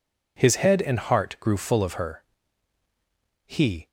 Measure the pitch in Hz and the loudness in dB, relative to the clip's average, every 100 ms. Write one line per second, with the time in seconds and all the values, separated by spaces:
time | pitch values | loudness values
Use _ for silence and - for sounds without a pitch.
0 | _ _ _ - 127 - 190 196 143 120 | _ _ _ 2 2 4 2 2 0 -4
1 | - 117 90 - 113 101 - 117 95 - | 0 -2 -2 -6 -2 -2 0 0 0 -4
2 | 82 - _ _ _ _ _ _ _ _ | -8 -10 _ _ _ _ _ _ _ _
3 | _ _ _ _ _ - 135 82 - | _ _ _ _ _ -2 0 -2 -10